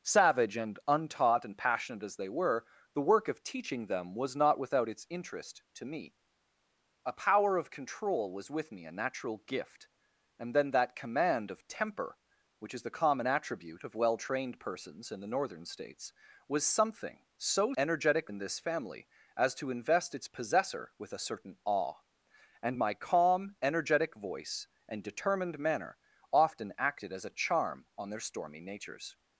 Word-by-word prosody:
Savage 110 0 +6
and 110 -3 -5
untaught 145 -5 +4
and 100 - -11
passionate 105 - 0
as 105 - -7
they 95 - -6
were, 115 +3 +1 0.3
the 145 - +1
work 220 +9 +6
of - - -4
teaching 140 - -5
them 90 -2 -4
was 130 +3 -3
not 150 +1 +6
without 125 -4 +1
its 110 - -9
interest 175 +1 -9
to - - -11
me. - - -10 0.9
A - - -3
power 205 -2 +5
of 170 - -3
control 135 - -3
was 100 +5 -9
with 155 +1 -5
me 90 -5 -14
a 80 - -13
natural 110 +2 -4
gift; - - -7 0.5
and 120 +2 -8
then 145 -1 +5
that 125 - +3
command 115 -3 +1
of - - -14
temper 215 -1 -4 0.4
which - - -12
is - - -8
the - - -6
common - - +3
attribute 85 +1 -2
of - - -10
well 115 +1 +3
trained 130 0 -3
persons - - -9
in - - -8
the 100 - -11
Northern 90 - -3
states, - - -10 0.3
was 150 +2 +2
something 220 +4 +3
so 210 +7 +2
energetic 155 -4 +3
in 100 -1 -10
this 100 -2 -3
family - - -5 0.3
as 130 - +3
to 145 -4 -6
invest 155 +8 +2
its 140 - -7
possessor 120 -4 0
with - - -12
a - - -7
certain - - -6
awe; - - 0 0.6
and 120 +2 -2
my 105 -4 +1
calm, 185 +3 +4
energetic 155 +1 +3
voice, 100 -3 -6 0.2
and 105 -2 -8
determined 180 - -2
manner, 155 +1 -1 0.3
often 115 -10 +4
acted 140 -9 -1
as 95 -1 -8
a - - -10
charm 65 0 0
on 100 - -8
their 105 +1 -7
stormy 75 -7 -7
natures. 100 +3 -10
130 Hz, 165 wpm, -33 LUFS, 105-160 Hz, 0.9 s, Savage